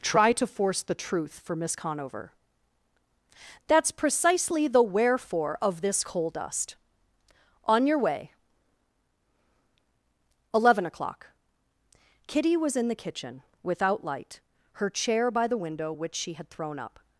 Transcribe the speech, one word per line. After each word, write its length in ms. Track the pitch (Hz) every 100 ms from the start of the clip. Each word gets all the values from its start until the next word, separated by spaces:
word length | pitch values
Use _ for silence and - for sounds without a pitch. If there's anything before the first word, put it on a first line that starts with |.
"Try 320 | - 226 214
to 140 | 240 247
force 360 | - 196 185
the 120 | -
truth 440 | 175 - 185 156 -
for 160 | -
Miss 200 | 165 165
Conover." 580 | - 165 147 135 107 - _ _ _ _ _ _ _ _ _ _ - - - -
"That's 240 | 311 -
precisely 760 | - 302 - 339 359 - 320 302
the 160 | 247
wherefore 760 | 233 190 240 247 - 170 147 156
of 200 | 208 165
this 220 | 196 196
coal 300 | - 185 160
dust. 440 | 160 90 - - - _ _ _ _ _ _ _ _
On 220 | - 220 277
your 120 | 302
way!" 340 | 196 143 - _ _ _ _ _ _ _ _ _ _ _ _ _ _ _ _ _ _ _ _ _ _
Eleven 320 | 220 240 208
o'clock. 420 | 165 - 147 - - _ _ _ _ _ _ _ _ _ -
Kitty 300 | 294 320 339
was 180 | 311
in 140 | 254 233
the 60 |
kitchen, 480 | 226 - - 127 131 _ _
without 400 | 175 175 190 202
light, 380 | 156 139 - - _ _ _
her 160 | - 208
chair 420 | - - 226 247
by 160 | 226 233
the 100 | 233
window, 360 | 165 156 156
which 240 | 151 165
she 200 | - -
had 160 | 160 170
thrown 280 | - 156 143
up. 220 | 110 - _